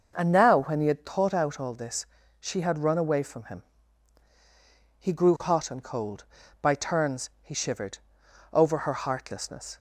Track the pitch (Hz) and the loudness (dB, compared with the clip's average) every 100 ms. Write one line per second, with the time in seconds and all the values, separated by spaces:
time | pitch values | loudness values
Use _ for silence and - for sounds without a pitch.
0 | _ - 170 180 233 160 139 151 151 147 | _ -4 4 6 8 6 4 0 0 0
1 | - - 196 190 151 - 131 120 117 - | -4 0 0 2 -2 -4 -8 -8 -8 -10
2 | - _ _ _ - 190 175 156 156 165 | -10 _ _ _ -8 -4 -2 0 0 0
3 | 160 147 139 120 107 90 _ _ _ _ | 0 0 -2 -12 -14 -16 _ _ _ _
4 | _ _ _ _ _ _ _ _ _ _ | _ _ _ _ _ _ _ _ _ _
5 | 190 165 180 170 - 165 - 127 - 123 | -4 2 4 4 0 -2 -2 -12 -8 -6
6 | 107 101 - - - _ 147 143 - 165 | -6 -8 -18 -20 -20 _ 0 0 0 0
7 | 151 127 - _ - 147 - 120 98 - | 0 -4 -10 _ -12 -8 -6 -6 -8 -10
8 | _ _ _ - - - 160 156 - 135 | _ _ _ -20 -2 4 4 2 -4 -4
9 | 143 131 - 101 - - - - | -4 -6 -6 -12 -10 -12 -16 -18